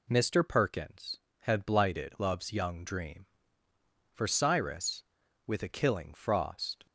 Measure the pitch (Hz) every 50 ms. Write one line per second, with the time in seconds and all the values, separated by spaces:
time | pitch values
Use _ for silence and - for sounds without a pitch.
0 | _ - 120 120 120 - - 175 170 - - 123 104 - - 90 78 - - -
1 | - - - _ _ _ _ _ - - 113 104 98 - 107 104 101 98 82 80
2 | 69 - - - 104 95 92 90 - - 104 104 92 87 87 85 87 - 98 92
3 | 85 76 73 - 95 _ _ _ _ _ _ _ _ _ _ _ _ _ _ _
4 | _ _ _ - 117 101 - - 143 147 180 160 101 71 71 - - - - -
5 | _ _ _ _ _ _ _ _ _ - 107 - - 92 - - - 139 110 87
6 | 76 78 80 - - - 107 92 76 82 85 - - - - _ - _